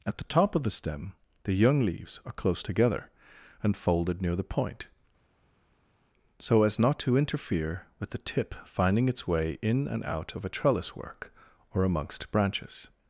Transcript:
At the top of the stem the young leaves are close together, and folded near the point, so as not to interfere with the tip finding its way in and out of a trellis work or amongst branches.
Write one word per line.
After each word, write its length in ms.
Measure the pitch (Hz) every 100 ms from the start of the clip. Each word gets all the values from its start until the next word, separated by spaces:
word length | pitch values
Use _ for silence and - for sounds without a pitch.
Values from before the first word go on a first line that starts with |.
At 140 | - -
the 60 |
top 320 | - 156 196
of 80 | 165
the 80 | 120
stem 420 | - 80 73 90 - _ _
the 100 | -
young 320 | 95 113 147
leaves 360 | 107 85 - -
are 60 | -
close 320 | - 101 87
together, 500 | - 95 120 80 - _ - - - -
and 140 | 107
folded 460 | 98 - 85 85 90
near 160 | 90 87
the 80 |
point, 420 | 95 - 104 - - _ _ _ _ _ _ _ _ _ _ _ _ _ _ _
so 240 | - 113
as 160 | 107 -
not 180 | 117 147
to 180 | - 127
interfere 680 | 147 - - 85 78 87 - _
with 120 | 98
the 60 | -
tip 360 | - - - - -
finding 440 | - 92 104 127
its 180 | 123 -
way 300 | 82 80 73
in 280 | 107 127 143
and 180 | 117 -
out 300 | 80 - 90
of 100 | 101
a 40 |
trellis 460 | - 147 101 - -
work 380 | - - - _ - _ _
or 100 | 95
amongst 480 | 92 82 71 - -
branches. 560 | 107 101 - - - - _